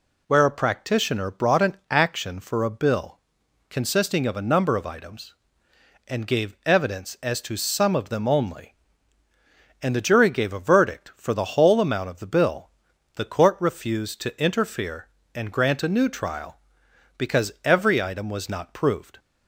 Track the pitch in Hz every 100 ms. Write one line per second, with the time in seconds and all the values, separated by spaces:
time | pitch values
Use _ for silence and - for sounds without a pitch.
0 | _ _ _ 143 143 143 123 101 - 220
1 | - 113 95 - 120 147 196 - _ 139
2 | 165 - - 90 - 113 113 110 147 117
3 | - _ _ _ _ _ _ - 117 196
4 | 196 170 123 101 101 165 175 107 82 80
5 | - 107 - _ _ _ _ _ _ _
6 | - 123 107 120 107 - 151 185 135 95
7 | 92 - 123 120 - 107 - - 202 175
8 | 98 107 110 147 107 - - _ _ _
9 | _ _ _ _ _ _ _ _ 131 123
10 | 107 214 220 131 104 95 92 190 175 -
11 | - _ - 107 95 - 165 226 175 104
12 | 92 87 95 165 143 78 - _ _ _
13 | _ - 113 - 175 190 170 - 117 110
14 | 107 - 123 - 160 226 214 - 90 80
15 | - _ _ 120 107 123 127 143 160 208
16 | 262 - 90 76 73 - _ _ _ _
17 | _ - 127 131 107 - - 180 214 143
18 | 95 95 104 101 - 92 87 - 151 92
19 | - - _ _